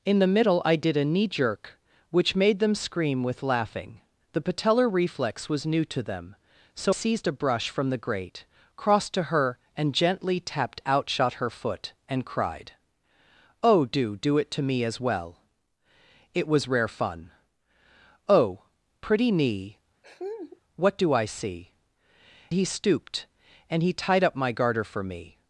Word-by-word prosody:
In 200 +1 +3
the 190 -1 +6
middle 190 -2 +4
I 165 +1 +5
did 160 -1 0
a 145 - +3
knee 185 +9 +2
jerk 125 - -2 0.3
which 175 +2 +3
made 195 +2 +4
them 215 -1 +3
scream 150 -10 -2
with 125 +2 -4
laughing 120 -5 -3 0.3
the 165 - -1
patellar 220 +8 +3
reflex 175 -3 -2
was 150 -1 -2
new 160 0 +1
to 140 -3 -5
them, 95 -4 -10 0.4
so 195 - +1
seized 225 +2 0
a 175 - +2
brush 130 -5 -1
from 140 -2 -2
the 130 - 0
grate, 95 -6 -7 0.3
crossed 205 -1 +2
to 185 - +1
Her 140 -6 +1 0.2
and 150 -2 -1
gently 180 +5 +2
tapped: 150 -5 -4
out 135 +1 +2
shot 125 -3 0
her - - -1
foot, - - -7
and 130 -2 -3
cried: - - -5 0.9
"Oh, 210 -10 +7
do 120 -5 -2
do 145 +8 +1
it - - -1
to 150 - -2
me 130 -3 0
as 115 0 -4
well." 85 -9 -3 0.9
It - - -1
was 150 -4 +2
rare 125 -3 +2
fun. 85 -4 -6 1.0
"Oh! - - +5 0.4
pretty 225 +2 +2
knee, 110 - -1 1.0
what 195 +4 +3
do 175 -7 +2
I 110 - +3
see? 90 -3 -9 0.8
He 190 +2 +2
stooped 180 - -1 0.4
and 165 0 0
he 180 +1 +2
tied 190 0 +2
up 170 -6 +3
my 130 -3 0
garter 115 -2 +1
for 100 +3 -7
me." 85 -3 -12
145 Hz, 160 wpm, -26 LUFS, 120-180 Hz, 1.0 s, Oh